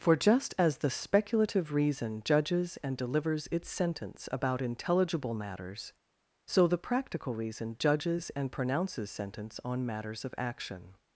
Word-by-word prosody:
For 165 -2 +7
just 220 - +4
as 165 -7 +4
the 145 - +2
speculative 205 - +2
reason 135 -7 0
judges 170 +4 +3
and 135 -2 -4
delivers 150 +5 0
its 170 0 -2
sentence 170 -3 -3
about 130 -1 0
intelligible 145 +1 +1
matters, 100 -1 -8 0.5
so 185 - +6
the 175 0 +2
practical 175 - -2
reason 115 0 -5
judges 155 +4 +2
and 140 -2 -3
pronounces 130 - -2
sentence 105 +2 -8
on 125 +1 -2
matters 110 0 -5
of 130 - -7
action. 95 -7 -6
140 Hz, 140 wpm, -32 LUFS, 115-170 Hz, 0.5 s, For